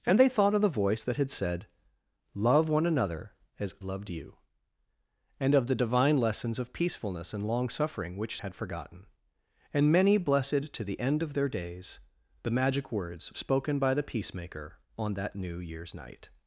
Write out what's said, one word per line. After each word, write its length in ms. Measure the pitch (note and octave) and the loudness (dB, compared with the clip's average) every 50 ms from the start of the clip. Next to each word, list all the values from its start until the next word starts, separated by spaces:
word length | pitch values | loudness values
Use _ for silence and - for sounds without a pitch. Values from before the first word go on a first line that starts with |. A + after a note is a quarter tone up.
| _ | _
And 140 | - C4+ A3 | 4 6 8
they 100 | C4+ C4 | 6 6
thought 260 | - - G3 G3+ G#3 | 6 4 4 4 4
of 60 | G#3 | 4
the 80 | G#3 F#3+ | 2 2
voice 340 | C#3 A2 G2 G2 G#2+ A2+ - | 2 2 2 2 2 0 -2
that 140 | - A#2+ | -4 0
had 140 | - C#3 C3+ | 0 -2 -2
said," 360 | - - G2 F2 F2 F2 - _ _ _ _ _ _ _ _ _ _ _ _ _ _ | -2 -2 -2 -2 -2 -2 -6 _ _ _ _ _ _ _ _ _ _ _ _ _ _
Love 360 | G2+ G#2+ A#2+ C3 D3+ D#3+ D#3+ | 0 2 4 4 4 4 4
one 160 | D3+ D3+ D#3+ | 2 2 2
another 480 | F3 E3 C3+ G#2 F2 E2 D#2+ - - _ _ _ _ _ - | 2 2 2 2 0 -2 -6 -8 -12 _ _ _ _ _ -6
as 160 | G#2 F#2 - _ G2 | -6 -6 -6 _ -6
loved 260 | F#2+ F#2+ G2 G#2 G2+ | -6 -6 -6 -6 -6
you," 280 | F2 D#2 - C2 - _ _ _ _ _ _ _ _ _ _ _ _ _ _ _ _ _ _ _ _ _ | -6 -8 -8 -10 -16 _ _ _ _ _ _ _ _ _ _ _ _ _ _ _ _ _ _ _ _ _
and 140 | C#3 C#3 C#3+ | 2 4 4
of 140 | C#3 A#2+ | 4 4
the 80 | A#2 C3 | 4 2
divine 420 | A2+ B2+ A2 B2 B2 C3 D3 D#3 | 2 2 2 4 4 4 6 4
lessons 400 | C3+ A#2 A2+ G#2+ - - A#2 A2+ | 4 2 2 0 -2 -4 -4 -2
of 160 | B2+ B2 - - | -4 -6 -8 -2
peacefulness 600 | - E3+ F3 - - - G2+ F#2 E2 D#2+ - - | -2 -2 -2 -2 -4 -4 -4 -4 -4 -6 -6 -4
and 120 | G#2 G2+ | -4 -2
long 240 | G#2+ A#2 B2 B2+ B2 | 0 0 0 0 -2
suffering 480 | - - D3 D#3 - - E2+ E2+ F2+ | 0 -2 -2 -2 -2 -6 -6 -6 -4
which 220 | G2 A2 - - | -6 -6 -6 -6
had 180 | - - G2 - | -8 -8 -8 -6
forgotten! 520 | - A2 F2+ F#2 E2 D2 - F2+ F#2 - - _ _ _ _ _ _ _ _ _ _ _ _ | -8 -6 -6 -6 -8 -8 -10 -14 -18 -20 -20 _ _ _ _ _ _ _ _ _ _ _ _
And 200 | - D3 D3 D3 | 0 4 4 6
many 260 | D#3+ F3+ F#3+ G3 G#3 G#3 | 6 6 6 6 4 4
blessed 540 | F3 D3 C#3 C#3 C3 - D3 C#3 - - - | 4 2 2 2 2 2 -2 -2 -2 -4 -8
to 100 | - G#2 | -6 -4
the 140 | G2 F#2+ - | -4 -4 -2
end 240 | A2+ C3 D3 D3+ | 0 0 0 0
of 100 | E3 D3+ | -2 -2
their 160 | C#3 C#3+ C#3 C3+ | -2 -2 -2 0
days 500 | - G2 F2 F2 F2 F2+ F#2 - - - - _ _ _ _ _ _ _ | -2 -4 -6 -6 -8 -10 -12 -14 -14 -16 -20 _ _ _ _ _ _ _
the 80 | - A#2 | -4 -2
Magic 400 | A2+ B2+ C3 C3+ C3 C#3 C#3 - | 0 2 2 2 0 -2 -4 -2
Words 460 | A#2+ G#2 F2 E2+ F2 E2 - - - | -4 -4 -4 -4 -8 -10 -12 -12 -10
spoken 420 | - - - C3+ C3+ - - C#3+ C#3+ | -10 -2 0 0 0 0 -2 -2 0
by 160 | C3+ C3 C3 | 0 0 0
the 80 | C#3+ | 0
Peacemaker 760 | C#3+ - - A2+ F#2+ - - F#2 E2+ E2+ - D#2 D2+ D2+ - _ _ _ _ - | -2 -2 -4 -4 -4 -4 -8 -8 -10 -8 -10 -12 -12 -12 -14 _ _ _ _ -6
on 160 | G#2+ G#2 G2+ | -4 -4 -2
that 200 | G2 G2 - - | -4 -4 -6 -6
New 240 | G2 F#2 F2 E2+ F2 | -6 -6 -6 -6 -6
year's 360 | F2+ D#2+ D#2+ D#2+ E2+ - - | -6 -8 -8 -10 -10 -12 -12
Night. 340 | D#2+ C2 A#1+ - _ - - - _ _ | -14 -14 -14 -16 _ -20 -20 -20 _ _